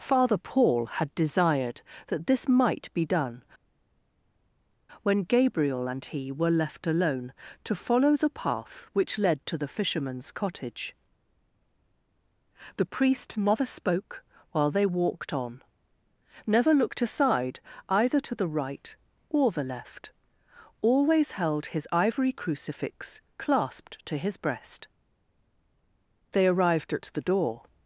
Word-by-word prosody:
Father 255 -6 +3
Paul 120 - +3
had 155 -3 -2
desired 155 -6 +1 0.2
that 160 - -4
this 265 +1 +2
might 255 -2 +3
be 170 -2 0
done. 135 -8 -2 1.6
When 200 -1 +2
Gabriel 155 - +2
and 130 +1 -5
he 135 -2 -6
were 165 +3 +2
left 160 +3 -5
alone 150 -7 0 0.3
to 215 - -1
follow 250 - +4
the 300 +1 +2
path - - -5
which 375 - +1
led 170 -8 +2
to 165 - -2
the 145 - -3
fisherman's 140 -8 -3
cottage, 205 - -6 1.8
the - - +1
priest 265 -3 0
never 210 +6 +2
spoke 185 -4 -3 0.3
while 150 -2 +2
they 200 +3 +3
walked 175 -4 -2
on 125 -2 -4 0.9
never 235 +8 +5
looked 265 -3 +2
aside 230 - +1 0.3
either 240 +9 +3
to 240 - -6
the 195 -6 -1
right 140 -3 -5 0.3
or 290 -7 +3
the 150 -6 -3
left 130 -1 -11 0.7
always 285 +6 +4
held 155 -5 -1
his 155 -2 -5
ivory 230 +10 +2
crucifix 155 - -6 0.2
clasped - - -2
to 150 - -3
his 195 +6 -3
breast. - - -5 1.4
They 190 -2 +4
arrived 175 -3 +3
at - - -3
the 150 - -3
door. 170 -12 0
180 Hz, 125 wpm, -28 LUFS, 150-240 Hz, 1.8 s, never